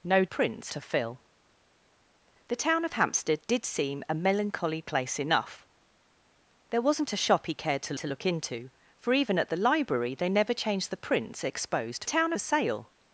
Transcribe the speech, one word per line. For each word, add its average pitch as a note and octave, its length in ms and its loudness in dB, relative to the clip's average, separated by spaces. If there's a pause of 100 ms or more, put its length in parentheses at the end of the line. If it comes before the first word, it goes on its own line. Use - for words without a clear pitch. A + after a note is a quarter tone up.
No F#3+ 220 6
prints - 480 -2
to C#3+ 100 -6
Phil B2 400 -2 (1300)
the A#3+ 80 -2
town E4 280 0
of D#4+ 80 -4
Hampstead D#3 540 0
did A#3+ 180 0
seem C#3+ 440 -2
a D#3+ 60 0
melancholy F#3 680 0
place C3 360 -2
enough. C#3 480 0 (1040)
There A#3 120 2
wasn't D4 300 2
a G3+ 40 -2
shop - 300 4
he E3 80 -4
cared C#3 280 -2
to D3 140 -6
to D#3 120 -6
look C3+ 180 -6
into, C#3 460 -2 (280)
for A#3+ 140 0
even B3+ 240 2
at - 140 0
the D#3+ 60 0
library F3+ 580 2
they F3+ 140 0
never G#3 260 2
changed G3 340 -2
the - 80 -6
prints - 480 -2
exposed B2 600 -4
town E4 320 0
sale. C#3+ 540 -2 (220)